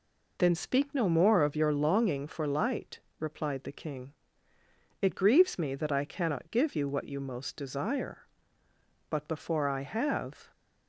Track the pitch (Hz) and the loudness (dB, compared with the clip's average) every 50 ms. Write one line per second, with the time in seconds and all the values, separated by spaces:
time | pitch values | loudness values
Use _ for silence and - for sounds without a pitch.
0 | _ _ _ _ _ _ _ - 180 175 175 - - - - 254 285 - - 285 | _ _ _ _ _ _ _ 2 2 2 2 2 -2 0 0 0 0 0 0 0
1 | 226 175 165 160 175 214 226 180 147 147 - 156 156 151 147 143 147 151 175 220 | 2 2 4 4 6 6 6 4 4 2 2 2 2 2 2 2 2 2 2 2
2 | 240 196 143 139 139 151 - - 156 147 139 147 185 254 233 135 - _ - - | 2 2 0 -2 -4 -8 -6 -4 -2 -2 0 0 0 -2 -2 -6 -8 _ -18 -20
3 | _ _ _ _ 160 151 _ - 160 147 139 135 - - - - - 160 139 131 | _ _ _ _ -6 -6 _ -4 -4 -4 -4 -4 -8 -10 -12 -8 -10 -8 -8 -8
4 | 127 139 _ _ _ _ _ _ _ _ _ _ _ _ _ _ _ _ _ _ | -10 -14 _ _ _ _ _ _ _ _ _ _ _ _ _ _ _ _ _ _
5 | - 190 - - 190 208 247 311 370 - - - 160 135 135 139 156 151 143 139 | -2 0 0 4 4 6 8 6 6 4 2 -4 -2 -2 -2 -4 -2 -2 0 -2
6 | 147 - - - 175 165 147 - - - - 233 294 294 - 156 143 139 139 139 | -2 -4 -4 -2 -2 -2 -2 -4 -6 -2 0 0 0 0 0 -2 -2 -2 -2 -4
7 | - - 139 139 139 135 127 123 131 - - - 143 135 - 139 151 208 277 269 | -4 -4 -6 -6 -6 -6 -8 -8 -8 -10 -10 -10 -10 -6 -4 -4 -4 -2 -2 -4
8 | 160 - - - - _ _ _ _ _ _ _ _ _ _ _ _ _ _ _ | -4 -6 -8 -14 -20 _ _ _ _ _ _ _ _ _ _ _ _ _ _ _
9 | _ _ - 147 - - 165 - - - 165 156 147 143 139 135 139 139 - 220 | _ _ -4 -4 -2 -4 -6 -6 -4 -4 -2 0 0 0 -2 -2 -6 -4 -4 -2
10 | 277 302 208 123 120 131 147 - - - _ _ _ _ _ _ _ | -2 0 -2 -2 -4 -6 -10 -16 -20 -20 _ _ _ _ _ _ _